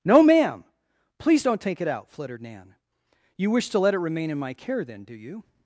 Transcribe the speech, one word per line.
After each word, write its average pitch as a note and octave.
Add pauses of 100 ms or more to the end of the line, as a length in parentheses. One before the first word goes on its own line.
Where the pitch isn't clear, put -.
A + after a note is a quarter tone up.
"No, B3+
ma'am! A#3+ (540)
please D#4
don't A#3
take F#3
it E3+
out," A#2+
fluttered B2
Nan. G2+ (640)
"You G3
wish A#3
to G#3+
let F#3+
it F#3+
remain D#3+
in D3
my C3
care, A#3+
then, G#2+
do A2+
you?" B2 (220)